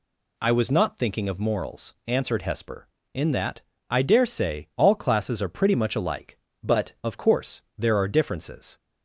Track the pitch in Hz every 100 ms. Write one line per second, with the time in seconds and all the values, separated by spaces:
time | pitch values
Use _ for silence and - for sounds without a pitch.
0 | _ _ _ _ 120 120 117 147 220 _
1 | 120 110 101 92 107 104 69 - - _
2 | - 127 135 113 95 73 - - _ _
3 | _ 131 160 113 113 - _ _ _ 127
4 | 135 226 247 - 90 76 - - 165 214
5 | - 107 - 110 95 - 202 156 110 117
6 | 87 69 - _ _ _ 107 123 - _
7 | 117 - 220 151 - - _ - 113 107
8 | 98 147 - 85 - 65 - - _ _